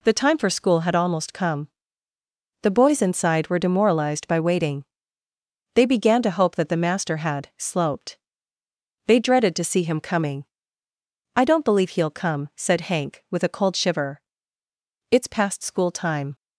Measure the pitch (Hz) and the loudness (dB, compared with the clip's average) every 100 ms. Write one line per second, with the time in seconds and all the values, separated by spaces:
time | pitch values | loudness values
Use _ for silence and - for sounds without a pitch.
0 | 226 220 269 320 196 - 196 165 170 170 | 0 2 0 0 -2 -2 0 0 2 0
1 | 180 165 - - 175 147 151 _ _ _ | 0 -2 -6 -4 -4 -4 -8 _ _ _
2 | _ _ _ _ _ _ 214 196 269 294 | _ _ _ _ _ _ 0 4 4 4
3 | 185 - 170 160 156 175 180 185 208 160 | 0 0 0 0 0 -2 0 2 2 2
4 | 147 147 - 165 165 175 156 143 - _ | -2 -6 -2 -2 0 0 -2 -4 -12 _
5 | _ _ _ _ _ _ _ - 254 247 | _ _ _ _ _ _ _ 2 4 4
6 | 214 233 226 175 180 - 156 170 170 190 | 4 2 0 0 0 0 -2 0 0 -2
7 | - 156 160 143 - _ - 185 165 131 | -4 -4 -4 -6 -10 _ -6 -2 -2 -4
8 | - - _ _ _ _ _ _ _ _ | -12 -18 _ _ _ _ _ _ _ _
9 | - 240 240 254 208 165 170 190 170 156 | 2 2 4 2 2 0 -2 0 0 -4
10 | - 170 151 139 - _ _ _ _ _ | -2 -2 -2 -6 -12 _ _ _ _ _
11 | _ _ _ - 262 320 285 202 190 - | _ _ _ 0 2 2 2 2 2 0
12 | 156 - 170 147 147 - - 170 - 165 | -2 -2 -4 -2 -6 -8 -2 -2 0 -4
13 | 139 - _ 175 180 - 190 - 185 160 | -4 -12 _ -4 -4 -2 -2 0 -2 -2
14 | 139 143 _ _ _ _ _ _ _ _ | -6 -8 _ _ _ _ _ _ _ _
15 | _ 247 - - 202 - - - 180 - | _ 2 2 -4 -2 -4 -8 -2 -2 -2
16 | 170 151 139 139 _ | -4 -4 -6 -12 _